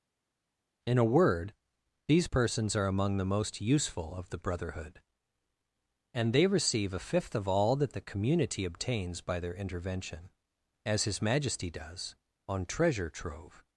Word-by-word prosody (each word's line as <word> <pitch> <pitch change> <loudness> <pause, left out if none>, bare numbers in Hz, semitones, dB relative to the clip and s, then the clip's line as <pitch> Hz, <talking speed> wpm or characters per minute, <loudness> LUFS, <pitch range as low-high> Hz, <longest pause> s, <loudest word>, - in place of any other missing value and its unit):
In 120 +1 +2
a 120 - +7
word, 115 - +4 0.5
these 165 +4 +6
persons 115 -7 +1
are 100 -3 +1
among 100 +1 0
the 95 - -1
most 100 +3 -1
useful 105 - 0
of 90 0 -10
the - - -7
brotherhood: 90 -1 -7 1.1
and 115 0 +1
they 150 +8 +7
receive 120 - +2
a 90 - -4
fifth 175 - -2
of 105 -5 -2
all 100 +7 +4
that 145 -3 0
the 100 - -9
community 110 - +1
obtains 90 0 -4
by 90 -1 -4
their 85 0 -6
intervention, 95 -2 -7 0.6
as 105 +1 +2
his 100 -4 -2
majesty 110 - 0
does, 85 +4 -9 0.3
on 95 -2 -3
treasure 115 - +1
trove. - - -12
100 Hz, 150 wpm, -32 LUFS, 90-125 Hz, 1.1 s, a